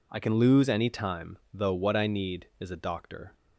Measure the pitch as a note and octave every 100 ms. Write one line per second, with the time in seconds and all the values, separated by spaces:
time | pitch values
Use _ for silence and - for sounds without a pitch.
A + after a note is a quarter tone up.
0 | _ A2 A2 A2 B2 C3+ C3+ G#2+ A#2 -
1 | G2 F2 E2 F2+ _ F#2+ G2+ F2+ G2+ G#2+
2 | G#2+ G2+ F#2+ F2+ - _ F#2 F2 F2+ E2
3 | _ E2 - _ _